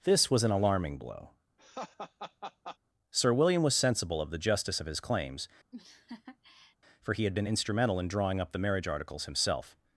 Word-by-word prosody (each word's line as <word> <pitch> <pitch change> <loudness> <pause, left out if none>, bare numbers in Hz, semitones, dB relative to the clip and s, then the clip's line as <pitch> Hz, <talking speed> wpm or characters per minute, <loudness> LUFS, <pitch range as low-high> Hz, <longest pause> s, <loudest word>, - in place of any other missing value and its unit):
This 190 -5 +5
was 125 -3 +4
an 115 - +3
alarming 95 -7 +1
blow, 65 - -14 1.8
Sir 120 -2 +3
William 170 +5 +4
was 145 -4 +4
sensible 110 - +1
of 75 - -8
the 85 - -7
justice 75 - 0
of - - -10
his - - -5
claims, 65 0 -4 1.5
for - - -3
he 110 +1 -2
had 100 - -2
been 105 -1 -1
instrumental 110 0 0
in 90 - -4
drawing 95 0 -1
up 90 - -6
the 100 - -5
marriage 95 -2 -1
articles 75 +1 -6
himself. - - -1
100 Hz, 165 wpm, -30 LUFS, 90-120 Hz, 1.8 s, This